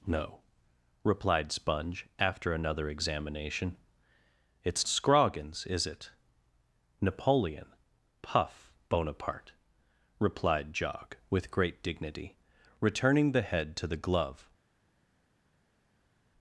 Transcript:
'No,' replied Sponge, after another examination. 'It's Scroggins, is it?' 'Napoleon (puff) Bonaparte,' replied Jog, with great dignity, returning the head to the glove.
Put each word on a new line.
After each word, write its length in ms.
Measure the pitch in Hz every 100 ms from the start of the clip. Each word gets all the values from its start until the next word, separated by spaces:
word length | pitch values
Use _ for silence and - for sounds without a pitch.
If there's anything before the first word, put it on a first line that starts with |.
'No,' 380 | 101 78 76 - _ _ _ _ _ _
replied 480 | 107 98 101 82 76
Sponge, 540 | - - 76 82 90 - -
after 360 | 95 87 90
another 340 | 82 78 76 76
examination. 880 | 76 80 76 76 76 76 - 90 87 _ _ _ _ _ _ _ _
'It's 220 | 90 - -
Scroggins, 800 | - - 143 120 82 73 78 -
is 220 | 90 80
it?' 240 | 76 - _ _ _ _ _ _ _ _ _
'Napoleon 640 | 98 - - 139 90 76 - _ _ _ _ _
(puff) 500 | - 123 87 - - _ _
Bonaparte,' 680 | 85 78 73 - - - _ _ _ _ _ _ _
replied 540 | 101 - 87 78 73
Jog, 420 | 76 76 - - - _
with 220 | 95 -
great 320 | - 90 -
dignity, 560 | 90 78 76 78 80 _ _ _ _ _
returning 520 | 107 - 131 147 147
the 100 | 127
head 340 | 101 87 78 80
to 100 | 82
the 80 | 80
glove. 520 | - 90 69 67 - _ _ _ _ _ _ _ _ _ _ _ _ _ _ _ _ _ _ _